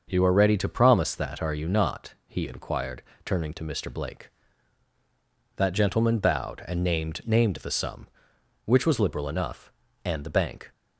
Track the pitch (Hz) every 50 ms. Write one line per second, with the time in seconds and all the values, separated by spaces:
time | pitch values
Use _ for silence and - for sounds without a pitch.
0 | _ - 92 90 90 92 92 98 104 104 107 98 - 92 - - 123 131 123 92
1 | 76 - - - - - - - 80 78 76 76 76 85 95 214 196 131 - -
2 | - - - _ _ _ - 92 82 67 60 64 - - 78 67 64 65 64 -
3 | _ _ - _ _ - 98 90 80 76 76 - 80 78 73 - - - 62 78
4 | 73 64 - _ - - _ _ _ _ _ _ _ _ _ _ _ _ _ _
5 | _ _ _ _ _ _ _ _ _ _ _ - 98 95 90 101 104 98 - 117
6 | 117 113 117 110 95 90 78 69 55 52 - - - - 90 87 87 87 85 80
7 | 80 80 76 - - - 110 117 117 107 85 - - 82 - - - 60 52 -
8 | - _ _ _ _ _ _ _ _ _ _ _ _ - 117 131 - 165 143 -
9 | 107 82 - 76 71 71 78 90 85 60 - - - - _ _ _ _ _ _
10 | _ 87 82 76 71 - - 98 87 69 - - - - _ _ _ _ _